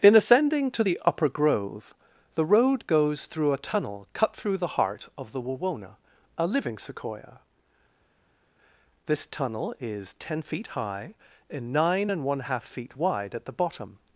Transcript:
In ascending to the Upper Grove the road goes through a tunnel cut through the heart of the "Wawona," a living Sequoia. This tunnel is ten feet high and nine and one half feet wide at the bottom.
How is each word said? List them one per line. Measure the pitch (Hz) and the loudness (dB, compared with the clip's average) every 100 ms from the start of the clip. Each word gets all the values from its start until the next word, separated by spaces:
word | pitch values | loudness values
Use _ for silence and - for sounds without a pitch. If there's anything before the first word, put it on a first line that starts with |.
In | 202 | 10
ascending | 226 - 247 302 294 269 | 8 8 6 6 0 -2
to | - | 0
the | 196 170 | 0 2
Upper | - - 143 | 0 2 -2
Grove | - 151 113 101 104 - _ _ _ _ - | 2 2 2 -2 -8 -16 _ _ _ _ -4
the | |
road | 160 208 262 269 - | 4 4 4 0 2
goes | 156 151 147 | 2 4 -2
through | - 160 147 | -8 0 0
a | 139 | 0
tunnel | - 208 123 101 101 | -2 -2 -2 -10 -14
cut | - 220 | -2 -2
through | - 208 190 | -2 -4 -2
the | 175 - | -2 0
heart | 98 101 - - | -2 -2 -14 -14
of | 113 | -10
the | 131 | -8
"Wawona," | 123 131 185 127 98 104 _ _ _ - | -6 -4 -4 -6 -10 -18 _ _ _ -4
a | 170 | -2
living | 262 131 110 | -2 -4 -8
Sequoia. | - - 120 107 - 120 _ _ _ _ _ _ _ _ _ _ _ _ _ _ _ _ - | -10 -8 -8 -10 -14 -20 _ _ _ _ _ _ _ _ _ _ _ _ _ _ _ _ -2
This | 151 - | -2 -2
tunnel | - 131 110 180 - | -4 -4 -2 -6 -6
is | 120 104 98 - | -6 -6 -8 -10
ten | - 160 | -6 -6
feet | - 160 220 | -4 -8 -6
high | 139 107 98 131 - _ _ _ | -6 -6 -6 -10 -16 _ _ _
and | 143 120 | -8 -2
nine | 139 165 190 208 | 0 2 0 0
and | 185 | -2
one | 139 139 | -2 -2
half | 127 123 | -2 -6
feet | - - 120 127 | -6 -12 -12 -4
wide | 180 113 101 | -2 -2 -4
at | 117 | -8
the | - | -10
bottom. | - 175 - 98 98 _ | -4 -4 -4 -14 -14 _